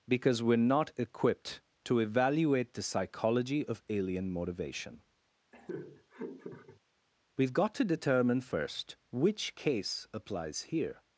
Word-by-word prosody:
"Because 125 -1 +3
we're 115 0 +5
not 135 +7 +4
equipped 120 -2 -1 0.2
to 125 -2 +3
evaluate 125 +3 +3
the - - -7
psychology 125 +6 0
of 115 -2 -5
alien 95 -2 -2
motivation. 90 0 -6 2.4
We've 130 -1 +2
got 210 - +2
to 275 - +2
determine 130 - +3
first 130 - -5
which 190 - +1
case - - -2
applies - - -6
here." 425 +8 -4
125 Hz, 105 wpm, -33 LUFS, 115-145 Hz, 2.4 s, we're